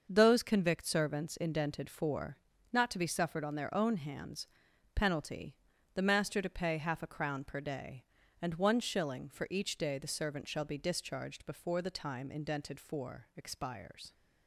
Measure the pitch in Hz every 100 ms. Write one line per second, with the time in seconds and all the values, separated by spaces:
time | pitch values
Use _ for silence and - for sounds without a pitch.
0 | - 190 226 240 - 208 175 165 - 165
1 | 151 147 156 - 170 156 147 143 143 -
2 | 160 117 76 - _ _ _ 240 240 185
3 | 170 - 170 165 147 151 139 196 226 202
4 | 147 135 - - - _ _ _ _ -
5 | 202 160 - - - - _ _ _ -
6 | 196 202 202 208 185 - 170 160 160 160
7 | 165 - 147 135 143 143 147 135 - 131
8 | _ _ _ _ 170 160 196 233 - 208
9 | 147 131 143 - - 185 - - 156 139
10 | 151 - 151 143 - 156 151 147 175 175
11 | - 135 131 - - 147 - 175 180 -
12 | 147 127 135 151 151 147 - 139 - 151
13 | 127 - - - - - 131 117 85 -
14 | - _ _ _